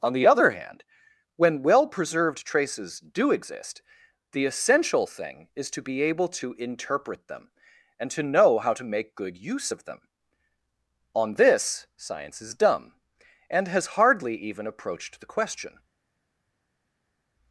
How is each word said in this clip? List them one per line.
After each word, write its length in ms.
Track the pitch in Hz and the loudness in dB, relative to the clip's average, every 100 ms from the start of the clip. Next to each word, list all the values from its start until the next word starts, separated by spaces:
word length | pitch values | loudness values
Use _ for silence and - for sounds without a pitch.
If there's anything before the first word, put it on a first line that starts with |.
On 100 | 120 | 0
the~ 120 | 131 175 | 4 6
other 220 | 330 247 | 6 4
hand 340 | 95 - - _ _ _ _ _ | 2 -14 -18 _ _ _ _ _
when 260 | - 170 147 | 2 2 4
well 240 | 139 240 | 4 4
preserved 540 | 302 - 156 165 165 - | 4 -4 -2 0 0 -2
traces 600 | - 156 139 - 90 - | -2 -2 -2 -6 -12 -14
do 320 | 80 - 277 | -10 -2 0
exist, 520 | 135 - - - - _ _ _ _ _ | 0 -4 -14 -14 -18 _ _ _ _ _
the 140 | 135 | -4
essential 600 | 135 - - 285 320 135 | -2 -2 4 4 4 0
thing 440 | 101 - 78 65 170 | -2 -6 -12 -12 -14
is 140 | - 135 | -10 -8
to 100 | - | -8
be 200 | 135 131 | -8 -2
able 260 | 156 165 175 | -2 0 -4
to 260 | - 127 | -4 -10
interpret 720 | 117 120 120 - 143 - 95 _ | -8 -10 -10 -4 -4 -4 -12 _
them 240 | 64 _ _ _ _ _ _ | -16 _ _ _ _ _ _
and 100 | 123 | -8
to 140 | - | -6
know 340 | 147 151 202 113 | 0 4 6 4
how 160 | 117 | 0
to 100 | 110 | -2
make 320 | 123 104 110 | -4 -6 -6
good 220 | - 95 87 | -8 -10 -10
use 340 | 120 269 - | -10 -8 -6
of 140 | - | -8
them." 240 | - - _ _ _ _ _ _ _ _ _ _ _ | -10 -18 _ _ _ _ _ _ _ _ _ _ _
On 200 | 110 110 | -2 -2
this 540 | 107 254 107 - - - _ | 4 6 6 0 -8 -14 _
science 440 | - 80 73 - | -12 -12 -12 -14
is 120 | 113 | -18
dumb 400 | 110 180 92 - _ _ _ _ _ _ | 2 2 2 -6 _ _ _ _ _ _
and 180 | 175 190 | -2 0
has 300 | 185 - - | -2 -2 4
hardly 380 | 233 233 123 110 | 4 4 -2 -6
even 300 | 104 98 110 | -8 -8 -10
approached 520 | - 104 85 - - | -8 -8 -8 -12 -18
the 120 | - | -8
question. 480 | - 220 - - _ _ _ _ _ _ _ _ _ _ _ _ _ _ _ _ _ _ | -4 -4 -8 -14 _ _ _ _ _ _ _ _ _ _ _ _ _ _ _ _ _ _